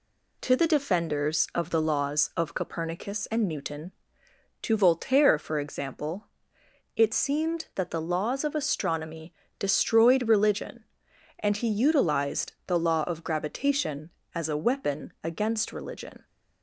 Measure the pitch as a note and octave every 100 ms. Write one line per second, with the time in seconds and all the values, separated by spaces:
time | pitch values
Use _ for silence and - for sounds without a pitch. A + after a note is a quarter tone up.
0 | _ _ _ _ - B3+ E4 D4 - F3
1 | E3 D3 D3 D#3+ - F3 E3+ D#3+ D#3 D3
2 | C#3+ D3+ - - D#3+ - D#3+ - E3 E3+
3 | - G#3 - A#3 G3 D#3 - D3 E3+ _
4 | _ _ _ _ _ _ - G#3+ F#3+ E3
5 | - C4+ D4 D3+ - D#3 D3 - C#3 -
6 | D3+ F#3+ _ _ _ _ _ _ _ -
7 | A3 - - D4 D#4+ E4 - - F3 E3
8 | E3 F3 G#3+ C4+ D4 C#4+ - - F#3 D#3+
9 | D#3+ D#3+ D#3+ _ _ _ G3 - - A3+
10 | A#3 C4 A3 G#3 G#3 G3 - - _ _
11 | _ _ _ - G#3 G#3 A#3 G3+ C4+ D#4+
12 | F3 C#3+ C#3+ C#3+ - _ - F3 E3 D#3+
13 | - E3 - D#3 E3 - C#4 C#4 E3 D3
14 | D#3 _ _ E3+ E3 D3+ F#3+ C4+ D3 C#3+
15 | F3 _ E3+ E3 G#3+ A3+ - D3+ C#3 -
16 | - - _ _ _ _